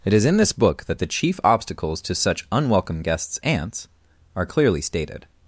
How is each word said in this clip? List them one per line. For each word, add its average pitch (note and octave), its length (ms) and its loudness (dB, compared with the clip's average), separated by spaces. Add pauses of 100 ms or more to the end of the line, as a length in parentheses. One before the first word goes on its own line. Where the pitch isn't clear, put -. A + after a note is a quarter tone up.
It G2 100 2
is G#2+ 120 6
in F#3+ 120 4
this G#2+ 140 4
book - 340 2
that - 120 -4
the F#2 80 0
chief - 380 -2
obstacles F2 580 0
to - 140 -6
such - 360 -2
unwelcome G#2+ 500 0
guests - 380 -4
ants G#2+ 480 -4 (480)
are F2+ 120 -2
clearly A2 340 2
stated. - 460 -8 (200)